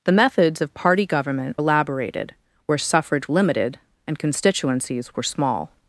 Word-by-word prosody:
The 180 - +2
methods 185 -7 +4
of 150 -2 -3
party 185 +3 +3
government 140 -5 -3
elaborated 150 -3 -1 0.3
where 150 - +2
suffrage 145 -1 0
limited 175 -7 +1 0.3
and 155 -1 -5
constituencies 135 -6 -1
were - - -4
small. - - -2
150 Hz, 130 wpm, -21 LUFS, 135-175 Hz, 0.3 s, methods